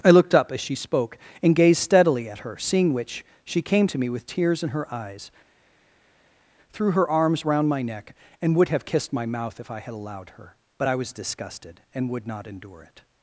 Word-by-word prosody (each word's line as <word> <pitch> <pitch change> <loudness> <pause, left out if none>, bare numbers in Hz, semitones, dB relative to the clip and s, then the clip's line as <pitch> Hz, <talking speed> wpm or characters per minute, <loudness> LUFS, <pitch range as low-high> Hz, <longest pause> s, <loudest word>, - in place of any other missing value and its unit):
I 185 - +8
looked 180 -1 +8
up - - +5
as 130 - -5
she 135 - -4
spoke, 120 -2 -3 0.3
and 165 -1 +6
gazed 170 -1 +6
steadily 160 - +5
at 105 -1 -12
her, 115 -3 -11
seeing 185 -3 +2
which, 120 -2 -6 0.2
she 170 - -2
came 200 +3 +3
to 155 - -7
me 125 -1 -1
with 120 -1 -7
tears 170 -2 -1
in 165 - -2
her 150 0 -6
eyes, 100 -5 -11 1.4
threw 210 -2 -1
her 185 -3 +2
arms 160 0 +1
round 150 0 +2
my 140 -2 -1
neck, 110 -4 -9 0.3
and 165 -1 +1
would 180 +1 +4
have 150 -6 -2
kissed 155 - -3
my 115 - -3
mouth 115 -1 -6
if 120 +1 -14
I 110 - -8
had 120 +2 -12
allowed 105 -4 -12
her; - - -23 0.2
but 135 -1 -1
I 130 -1 +1
was 130 -1 -6
disgusted, - - -10
and 130 -1 -4
would 125 -2 -7
not 110 -1 -10
endure 95 -4 -16
it. - - -26
135 Hz, 220 wpm, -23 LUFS, 115-165 Hz, 1.4 s, I